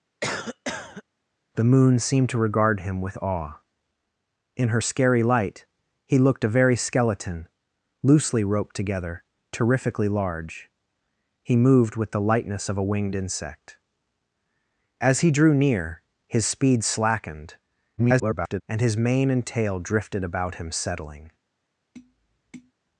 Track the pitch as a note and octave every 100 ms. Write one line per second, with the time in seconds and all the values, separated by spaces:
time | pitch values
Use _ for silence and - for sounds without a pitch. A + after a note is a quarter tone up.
0 | _ _ - - - - - - - -
1 | _ _ _ _ _ - A#2 C3 C3 B2
2 | - C3+ B2+ B2 A2 A2 G#2+ G2+ F#2 F#2+
3 | F#2+ - F#2+ F2+ D2+ D#2 _ _ _ _
4 | _ _ _ _ _ - B2 A#2 - -
5 | B2+ B2 A2+ B2 G2 - _ _ _ _
6 | _ C3+ C3+ C3 A2 A#2+ B2+ A#2+ - C3+
7 | A#2 G2+ - E2 E2+ _ _ _ _ _
8 | B2+ D3+ - A#2+ G2+ G#2 - - G2+ F#2+
9 | F2 E2+ _ _ _ - A#2 B2+ B2 -
10 | G#2 G#2 F#2+ E2 E2 - - _ _ _
11 | _ _ _ _ - A#2+ B2+ C3 A2+ A2
12 | G#2+ G#2+ G#2 A2+ - G2+ - G2+ G2 G#2
13 | G2+ G2 F#2 - D#2 - - - _ _
14 | _ _ _ _ _ _ _ _ _ _
15 | B2+ C3 E3+ C#3+ D#3+ C#3+ C#3 G#2 E2 E2
16 | _ _ _ A#2+ - - C3+ B2 - -
17 | A2 A2 - D#2 D2+ - _ _ _ -
18 | A#2+ B2+ A2 E2+ E2+ G2 - A2 A#2+ G#2+
19 | A#2+ C3 C3+ B2+ A#2 A#2 G#2+ F#2+ F2 G#2+
20 | - G#2 F2+ F#2 F2+ E2+ E2+ - - E2+
21 | D2+ D2 D#2 _ _ _ _ _ _ -
22 | _ _ _ _ _ B3+ _ _ _